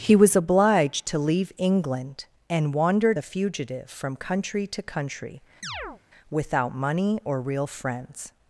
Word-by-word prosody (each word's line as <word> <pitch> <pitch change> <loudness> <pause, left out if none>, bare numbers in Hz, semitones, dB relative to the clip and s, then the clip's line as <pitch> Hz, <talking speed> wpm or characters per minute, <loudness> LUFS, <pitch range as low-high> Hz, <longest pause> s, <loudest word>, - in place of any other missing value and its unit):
He 215 - +8
was 205 -1 +9
obliged 180 -5 +4
to 160 - -1
leave 165 +5 0
England, 140 -8 -1 0.2
and 155 -4 0
wandered 205 +9 +3
a - - -3
fugitive 165 -10 -5
from 135 -1 -7
country 195 +7 -3
to 205 - -7
country, 145 -7 -8 0.9
without 145 -5 -1
money 170 +11 -1
or 135 -2 -2
real 140 +2 -3
friends. 130 +1 -8
155 Hz, 135 wpm, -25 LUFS, 140-195 Hz, 0.9 s, was